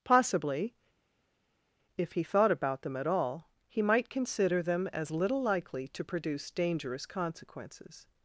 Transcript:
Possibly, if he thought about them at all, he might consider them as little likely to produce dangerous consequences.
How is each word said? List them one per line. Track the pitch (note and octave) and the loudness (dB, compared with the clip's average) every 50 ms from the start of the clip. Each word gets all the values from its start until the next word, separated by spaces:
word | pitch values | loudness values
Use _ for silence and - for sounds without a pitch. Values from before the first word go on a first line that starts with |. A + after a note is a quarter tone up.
| _ | _
Possibly, | - B3 B3+ B3 - - E3 D3+ D3 C3+ D3 G3 A#3 _ _ _ _ _ _ _ _ _ _ _ _ _ _ _ _ _ _ _ _ _ _ _ _ _ - | 8 6 6 6 4 0 0 0 0 -2 -2 -4 -4 _ _ _ _ _ _ _ _ _ _ _ _ _ _ _ _ _ _ _ _ _ _ _ _ _ -4
if | F3 - - | -4 -2 -2
he | F3+ D#3+ | -4 -4
thought | - - G3 G#3+ G#3+ | 2 4 4 6 6
about | F3 D3 - C3+ C3+ - | 4 2 0 -2 -2 -4
them | - D3+ C3 | -6 -6 -4
at | C3 C3+ | -2 0
all, | D#3 F#3 F#3 C#3+ B2 C3 E3 - _ _ _ _ | 0 2 2 0 0 -2 -6 -12 _ _ _ _
he | _ - A3 | _ -2 0
might | G#3 G#3 G#3+ B3 A#3+ - | 2 4 4 2 2 0
consider | - C4+ B3+ - - - G3 F3+ F3+ F3+ | -4 -4 -4 -2 0 2 2 4 2 2
them | E3 F3 F3 F3 F#3+ | 0 0 0 0 -2
as | F#3+ - D#3+ D#3+ C#3+ | -4 -4 -6 -4 -2
little | D#3+ D#3+ F3+ G3+ C4 C4+ | 0 0 0 2 0 0
likely | C4 A3+ G3 F3+ E3+ - - C3 C3+ C3+ | 0 0 0 0 -2 -6 -8 -8 -8 -8
to | - - E3 | -8 -8 -6
produce | - - E3+ D#3 D#3+ D3 D3 - - | -4 -4 -4 -2 -2 -4 -4 -6 -8
dangerous | _ - F3 F3 E3+ D#3 - B2+ B2+ C#3 - | _ -2 0 0 0 -2 -4 -6 -6 -8 -10
consequences. | - - G3 F3 E3 E3 - - - - C#3+ A2 - - - - - - - - _ _ _ | -8 -6 -4 -4 -4 -4 -8 -16 -14 -12 -12 -12 -12 -14 -18 -18 -18 -20 -20 -20 _ _ _